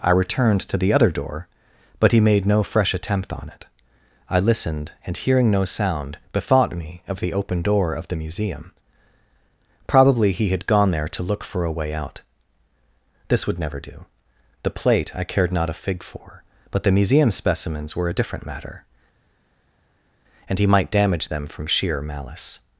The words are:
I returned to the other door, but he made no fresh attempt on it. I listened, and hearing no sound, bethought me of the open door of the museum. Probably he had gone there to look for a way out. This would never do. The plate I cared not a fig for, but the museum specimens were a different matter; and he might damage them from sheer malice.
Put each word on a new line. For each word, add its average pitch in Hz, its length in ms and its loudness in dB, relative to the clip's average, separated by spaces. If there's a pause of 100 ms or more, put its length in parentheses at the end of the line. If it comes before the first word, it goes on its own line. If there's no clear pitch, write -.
I 87 80 2
returned 98 500 2
to - 160 -4
the 95 160 2
other 120 180 4
door, 73 360 -6 (520)
but 107 120 6
he 117 80 6
made 104 260 4
no 104 180 2
fresh - 300 0
attempt 95 380 -4
on 71 220 -10
it. - 140 -20 (640)
I 92 100 2
listened, 82 540 0 (120)
and 87 100 -6
hearing 127 360 2
no 98 140 2
sound, 78 520 -2 (160)
bethought 107 420 2
me 82 320 -10
of 92 120 -4
the 87 140 -2
open 92 280 -2
door 95 320 2
of 73 140 -6
the - 80 -4
museum. 80 560 -4 (1120)
Probably 131 460 6
he 98 180 0
had 90 160 -2
gone 104 260 4
there 78 180 -2
to - 140 -6
look 98 200 -2
for 90 200 -4
a 82 80 -2
way 78 220 -4
out. 76 280 -8 (1040)
This - 180 2
would 92 140 -2
never 71 200 -4
do. 67 260 -14 (580)
The 117 60 -2
plate 104 460 0
I 90 80 -4
cared 90 280 0
not 85 180 0
a 80 40 -6
fig 92 280 -6
for, - 420 -16 (280)
but 101 120 -2
the 98 80 4
museum 104 400 4
specimens 78 640 -2
were 87 140 -2
a 85 60 -4
different - 320 -4
matter; - 400 -12 (1600)
and 95 100 0
he 101 60 4
might 98 260 4
damage 101 380 0
them 73 180 -6
from 78 200 -10
sheer 78 340 -2
malice. 73 580 -6 (200)